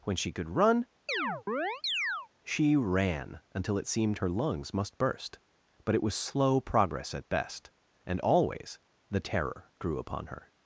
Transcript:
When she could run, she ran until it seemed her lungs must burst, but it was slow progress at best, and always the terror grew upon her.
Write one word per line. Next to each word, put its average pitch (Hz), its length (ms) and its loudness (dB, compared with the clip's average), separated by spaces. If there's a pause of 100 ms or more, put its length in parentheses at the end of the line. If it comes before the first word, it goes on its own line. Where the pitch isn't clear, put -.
When 101 120 0
she 87 160 -2
could 85 240 -6
run, 226 320 4 (1600)
she 151 320 4
ran 92 640 2 (120)
until 98 260 0
it - 100 -2
seemed 107 300 2
her 92 120 0
lungs 98 420 -2
must 98 260 -4
burst, - 420 -2 (440)
but 104 100 2
it 107 80 4
was 107 120 0
slow 135 460 2
progress 85 540 2
at 71 160 -8
best, - 400 -4 (360)
and 90 140 -2
always - 580 0 (320)
the 98 100 2
terror - 600 -2
grew 78 180 -2
upon 71 300 -6
her. - 240 -14 (140)